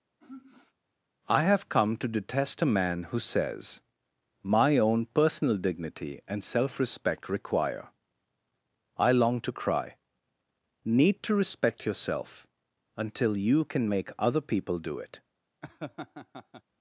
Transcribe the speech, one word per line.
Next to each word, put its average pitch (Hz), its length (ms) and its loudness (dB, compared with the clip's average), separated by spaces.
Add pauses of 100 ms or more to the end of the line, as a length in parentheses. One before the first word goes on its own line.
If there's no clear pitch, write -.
(1300)
I 127 140 4
have 190 260 2
come 113 280 2
to 123 120 -4
detest 113 540 -2
a 139 100 2
man 90 320 0
who 120 140 -4
says, 64 600 -2 (640)
"My 120 340 4
own 113 280 2
personal 151 520 2
dignity 82 720 -4
and 101 160 -6
self - 380 -2
respect - 480 -4
require." 78 640 -2 (1040)
I 117 160 4
long 120 280 4
to - 120 -4
cry, 69 460 -4 (840)
"need 139 380 2
to 214 140 0
respect - 500 -2
yourself - 640 -4 (480)
until 107 420 -2
you 123 260 2
can 123 240 -2
make 98 300 0
other 123 240 0
people 92 380 -2
do 76 180 -6
it." - 240 -14 (1600)